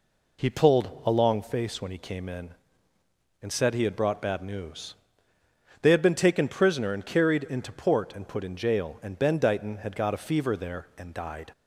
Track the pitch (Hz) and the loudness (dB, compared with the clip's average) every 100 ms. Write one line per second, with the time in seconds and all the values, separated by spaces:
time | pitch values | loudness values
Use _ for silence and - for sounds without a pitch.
0 | _ _ _ _ 131 - 156 131 - - | _ _ _ _ -4 4 6 6 2 -4
1 | - 117 117 110 101 123 117 - 95 92 | 0 4 4 2 -2 -4 -4 -6 -10 -10
2 | - 92 92 90 87 87 _ _ _ _ | -10 -8 -8 -10 -12 -18 _ _ _ _
3 | _ _ _ _ 101 - 123 117 110 90 | _ _ _ _ -10 0 0 2 -2 0
4 | 107 104 104 95 92 101 82 80 - - | -2 0 -4 -4 -6 -8 -10 -14 -18 -18
5 | _ _ _ _ _ _ _ _ 151 165 | _ _ _ _ _ _ _ _ 4 6
6 | 175 160 180 170 139 - 190 151 104 101 | 4 4 4 4 -2 4 2 2 -2 -4
7 | - 170 160 151 139 131 - - - 135 | -2 2 2 2 -2 -6 -6 -2 2 2
8 | 95 101 98 104 92 90 117 110 82 76 | 0 -12 -8 -6 -6 -4 0 0 -2 -10
9 | 104 92 143 160 123 104 104 104 107 98 | -12 -2 0 2 2 2 -4 -8 -8 -2
10 | 104 104 - 156 131 101 87 87 - - | -2 -2 -2 -2 0 -4 -6 -10 -12 -18
11 | 90 82 82 78 80 - | -12 -10 -10 -10 -14 -20